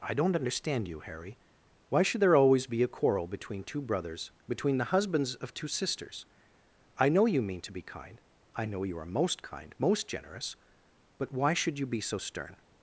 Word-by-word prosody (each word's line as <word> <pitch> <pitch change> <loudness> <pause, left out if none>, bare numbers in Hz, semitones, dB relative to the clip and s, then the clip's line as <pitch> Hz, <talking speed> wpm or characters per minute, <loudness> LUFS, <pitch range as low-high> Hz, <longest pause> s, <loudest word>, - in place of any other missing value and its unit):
'I - - -3
don't 170 +6 +3
understand 130 - -1
you, 80 -4 -10
Harry; - - -12 0.5
why 185 - +5
should 205 +3 0
there 185 -4 +8
always 135 -1 +7
be 120 0 +1
a - - +3
quarrel 85 - 0
between 95 +2 -8
two 145 - -6
brothers, 90 - -4 0.2
between 140 -2 0
the 120 - +1
husbands 160 -9 +1
of 130 0 -11
two 150 - -6
sisters? 190 +4 -3 0.7
I 130 +1 +6
know 190 +8 +6
you 185 - +3
mean 95 -5 -5
to 100 - -10
be 90 -2 -9
kind, - - -15 0.3
I 115 - -3
know 100 -3 -5
you 90 -3 -4
are 80 - -9
most 145 - 0
kind, - - -13
most - - +2
generous; - - -7 0.6
but - - -5
why 140 +3 +2
should 165 -4 0
you 140 - -1
be 120 -4 -3
so - - -2
stern?' - - -8
130 Hz, 200 wpm, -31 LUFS, 100-155 Hz, 0.7 s, there